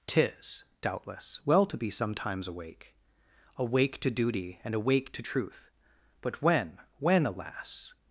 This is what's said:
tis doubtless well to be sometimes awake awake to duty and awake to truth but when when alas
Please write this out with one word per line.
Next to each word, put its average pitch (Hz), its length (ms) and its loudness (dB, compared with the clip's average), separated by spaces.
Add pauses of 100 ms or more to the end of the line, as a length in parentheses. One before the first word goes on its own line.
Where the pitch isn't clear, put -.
tis - 560 0 (180)
doubtless - 640 -6
well 175 220 6
to - 100 -6
be 113 140 -2
sometimes 98 580 -2
awake 87 480 -12 (600)
awake 131 420 2
to 139 100 2
duty 107 540 -2
and 113 100 -4
awake 131 400 2
to 120 100 -10
truth - 480 -6 (500)
but - 220 -4
when 117 360 2 (200)
when 165 260 4
alas - 720 -6 (160)